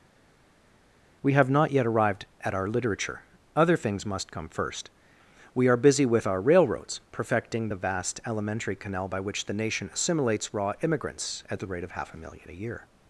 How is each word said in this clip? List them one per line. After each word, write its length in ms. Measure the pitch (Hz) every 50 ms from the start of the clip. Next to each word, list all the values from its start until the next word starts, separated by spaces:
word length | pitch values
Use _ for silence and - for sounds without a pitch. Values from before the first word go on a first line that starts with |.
| _ _ _ _ _ _ _ _ _ _ _ _ _ _ _ _ _ _ _ _ _ _ _ _
We 120 | - 139 135
have 160 | 143 135 127
not 200 | 139 147 156 151
yet 140 | 139 135 123
arrived 380 | 117 113 113 107 104 98 101 - _ _ _
at 120 | - 110 95
our 120 | 95 95
literature, 560 | 101 113 123 123 113 95 - - - 65 - - _ - _ _ _ _
other 220 | 147 165 170 170
things 300 | - - 110 101 95 -
must 240 | 107 95 95 - -
come 180 | - 87 80 78
first; 400 | - - 90 65 - - - - _ _ _ _ _ _ _ _ _ - - -
we 160 | _ 127 127 127
are 80 | 123
busy 300 | 120 117 143 135 135 143
with 200 | 120 113 110 -
our 140 | 107 95 92
railroads, 600 | 95 131 165 190 165 117 82 - - - - - _ _
perfecting 580 | - - 113 - 127 113 - - - 113 113
the 100 | 107 104
vast 440 | 90 98 92 95 92 90 - - - -
alimentary 500 | 123 113 107 104 104 107 113 - 107 98
canal 320 | - - 107 95 92 95 95
by 120 | 95 95
which 260 | 98 101 101 - -
the 80 | - 101
nation 360 | 104 110 110 - - 104 92
assimilates 640 | - - - - 175 156 135 117 107 104 - - -
raw 200 | 107 101 101 104 -
immigrants 600 | - 170 160 123 - 80 65 - - - - - - -
at 80 | 113 -
the 60 | 113
rate 180 | 95 92 87 87
of 80 | 87
half 220 | - 82 73 - -
a 40 | 78
million 280 | 80 78 80 85 -
a 40 | 82
year. 360 | 82 87 104 120 104 - - _ _ _ _